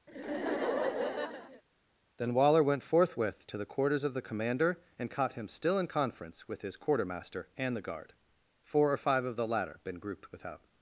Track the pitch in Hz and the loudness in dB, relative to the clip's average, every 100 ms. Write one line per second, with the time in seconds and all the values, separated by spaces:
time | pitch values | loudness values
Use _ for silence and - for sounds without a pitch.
0 | - - - - - - - - - - | -16 -12 -6 -4 -2 -2 0 0 0 0
1 | - - 294 269 - - _ _ _ _ | -2 -2 -6 -8 -14 -20 _ _ _ _
2 | _ _ 120 120 143 160 139 139 - 165 | _ _ 0 4 6 6 4 0 4 4
3 | 175 - 107 - - 104 101 - 143 143 | 4 2 -2 -2 -10 -8 -4 0 2 2
4 | 139 127 - 107 113 127 165 180 _ - | 0 -4 -6 -2 -2 2 0 0 _ -8
5 | 120 - 131 - 104 - 160 196 175 151 | -6 0 -2 -2 -10 -2 0 0 0 0
6 | 131 - 82 - - 107 98 - - 135 | -2 -2 -14 -14 -10 -8 -8 -4 0 2
7 | 92 87 - 92 - - 131 117 92 80 | 2 -4 -6 -10 -10 -6 -4 -4 -6 -8
8 | - _ _ _ _ _ _ 151 147 135 | -12 _ _ _ _ _ _ 4 4 2
9 | 147 131 127 113 113 110 87 - - 90 | 2 2 0 -2 0 0 0 -6 -8 -6
10 | 104 90 - 87 90 76 _ _ | -6 -8 -12 -12 -12 -12 _ _